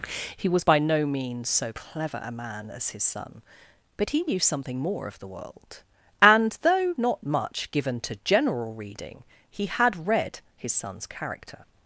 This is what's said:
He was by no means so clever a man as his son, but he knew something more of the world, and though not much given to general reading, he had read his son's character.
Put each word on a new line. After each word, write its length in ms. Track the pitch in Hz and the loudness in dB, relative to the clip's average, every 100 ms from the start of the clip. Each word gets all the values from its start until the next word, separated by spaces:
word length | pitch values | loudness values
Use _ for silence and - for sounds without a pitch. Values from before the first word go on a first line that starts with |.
| - - - | -8 -8 -10
He 140 | - 190 | -4 2
was 140 | 175 | 4
by 180 | - 151 | 6 6
no 260 | 156 156 | 6 4
means 440 | 147 139 127 120 120 | 2 0 -2 -4 -2
so 240 | - 120 | -2 -2
clever 500 | - - 156 156 117 | -8 -10 -6 -4 -4
a 100 | 123 | -6
man 380 | 117 120 107 107 | -8 -8 -8 -10
as 200 | 113 - | -8 -8
his 120 | 104 | -4
son, 400 | - 104 - - _ - - _ _ - | -4 -4 -10 -14 _ -20 -20 _ _ -4
but 140 | 208 | 0
he 140 | 302 | 0
knew 160 | 349 185 | 0 0
something 380 | - 143 135 127 | 2 0 -4 -4
more 280 | 151 175 101 | -2 -4 -6
of 120 | - | -10
the 80 | 98 | -12
world, 540 | 92 - - _ - _ _ _ _ | -12 -12 -16 _ -20 _ _ _ _
and 380 | 202 220 220 - | 8 8 4 2
though 340 | 330 370 370 339 | 2 4 2 0
not 260 | 240 - | 0 0
much 460 | 139 147 127 - - | -2 -2 -2 -8 -2
given 300 | 147 131 120 | -2 0 -4
to 160 | - 107 | -6 -8
general 580 | - 208 285 127 113 | 2 4 4 0 -4
reading, 500 | 110 104 101 82 131 - - _ | -6 -10 -10 -12 -14 -20 -20 _
he 160 | - 202 | -6 -4
had 400 | - 240 185 165 | 2 2 2 0
read 340 | 214 113 - _ _ | 0 0 -8 _ _
his 160 | 120 | -6
son's 320 | - 101 95 - | -6 -6 -10 -14
character. 580 | - 143 - - - - _ | -10 -8 -8 -12 -18 -20 _